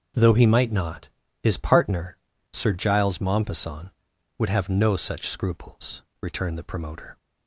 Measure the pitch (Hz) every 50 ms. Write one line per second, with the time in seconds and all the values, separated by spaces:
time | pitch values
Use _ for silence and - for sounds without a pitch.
0 | _ _ _ 117 113 113 110 117 120 110 110 123 131 117 107 98 87 82 82 -
1 | - _ _ _ _ _ _ _ - 113 107 - - - 131 - 85 - 95 87
2 | 87 90 - _ _ _ _ _ _ _ - - - 113 92 87 - 104 101 104
3 | 101 98 92 - 95 92 98 107 107 - - - - 80 76 76 82 95 _ _
4 | _ _ _ _ _ _ _ - 117 90 101 107 90 - 95 98 107 110 98 90
5 | - - 85 - - - - - - 90 82 _ - - - _ - - - -
6 | _ _ _ _ - 87 - - 92 87 82 80 - - - 90 80 73 76 -
7 | - - - _ _ _ _ _ _